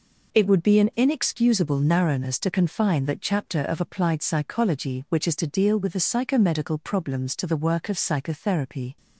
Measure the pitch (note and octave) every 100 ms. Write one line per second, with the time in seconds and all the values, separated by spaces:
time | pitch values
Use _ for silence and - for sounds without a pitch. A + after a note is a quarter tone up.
0 | _ _ _ A3 F#3+ F#3+ G#3+ G#3 G#3+ -
1 | C4 D4+ - - A#3+ G3+ D3 C#3 D3 E3+
2 | E3+ C#3 C3 C3 F#3+ - F3 - G#3+ D#3
3 | C3+ C#3+ - G3+ - D#3 - D#3 F3 -
4 | F3 D#3+ - D#3+ D3 - A3+ D3 C#3 B2+
5 | - D#3 - - D3 - G3+ G#3+ F3+ F3+
6 | - A#3+ B3+ C4+ F#3 D3+ - D#3 - G3
7 | D#3+ C3 C3 - D#3+ D#3 D#3+ E3 - G3
8 | - C#3+ - D#3 G#3+ F3 C3 C3+ B2+ -
9 | _